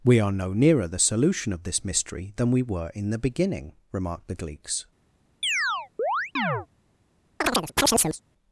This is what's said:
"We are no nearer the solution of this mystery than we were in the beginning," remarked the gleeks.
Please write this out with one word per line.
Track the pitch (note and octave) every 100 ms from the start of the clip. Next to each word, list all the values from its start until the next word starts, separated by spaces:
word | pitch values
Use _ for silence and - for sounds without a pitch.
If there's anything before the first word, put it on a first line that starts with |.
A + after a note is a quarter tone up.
"We | B2 A#2+
are | G2+
no | G2 F#2
nearer | G2+ D3 D3+ F2
the | F2
solution | - G#2+ D#3 G3 -
of | F2
this | F2+ -
mystery | G2 F#2 - D2+ G2 -
than | A#2+
we | B2+
were | B2 F2+ E2
in | G#2 G2+
the | A#2
beginning," | C3 B2 F#3+ G#2+ D2 _ _
remarked | G2+ F2+ E2+ -
the |
gleeks. | F#2 E2 D2 - - - _ _ _ _ _ - - - G4 C#4+ - C#5+ A#5+ C6+ - F5+ A#4+ - _ _ _ _ _ _ _ C#4 A#3+ D#3+ - C#4 A3+ D#3 - _ _ _